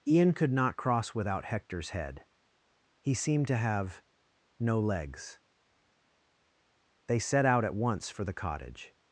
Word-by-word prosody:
Ian 170 +4 +7
could 155 -3 +2
not 130 -1 +2
cross 120 -3 0
without 105 -4 -2
Hector's - - -6
head; 70 0 -7 0.7
he 140 - 0
seemed 145 +4 +1
to 130 -2 +2
have 100 -6 -2 0.6
no 115 -1 +2
legs. 95 -10 -4 1.7
They 120 0 +2
set 140 +5 +3
out 125 -3 +5
at 100 - -3
once 110 -2 -1
for - - -6
the - - -5
cottage. - - -8
115 Hz, 140 wpm, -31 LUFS, 100-130 Hz, 1.7 s, Ian